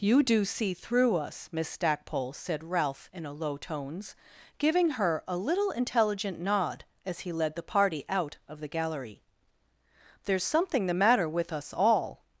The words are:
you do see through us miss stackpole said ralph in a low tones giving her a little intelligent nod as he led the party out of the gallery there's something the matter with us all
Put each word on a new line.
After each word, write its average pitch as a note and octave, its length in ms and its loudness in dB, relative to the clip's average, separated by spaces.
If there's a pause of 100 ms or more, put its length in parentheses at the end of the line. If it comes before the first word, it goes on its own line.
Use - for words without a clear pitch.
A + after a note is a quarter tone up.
you A#3 200 8
do A3 220 4
see G3 280 -2
through A#3+ 440 2
us - 340 -6
miss D#3+ 180 -2
stackpole D3 640 -2
said D#3+ 300 -6
ralph E3 500 -2
in F3 100 -8
a D3 80 -8
low D3 240 -4
tones D3+ 600 -8 (420)
giving E4 400 2
her F3 300 0
a F3+ 100 -2
little F4 320 0
intelligent G#3+ 680 0
nod F3 460 -2 (200)
as F3+ 140 -4
he F3+ 120 -6
led D#3+ 240 0
the F3 60 -6
party F3+ 480 0
out F#3 280 -2 (100)
of D3 140 -12
the D3+ 60 -6
gallery D3 540 -4 (1040)
there's F#3+ 180 0
something D4+ 440 0
the F3 80 0
matter G3 340 4
with E3 240 -2
us D3 180 -8
all F#3 520 0 (160)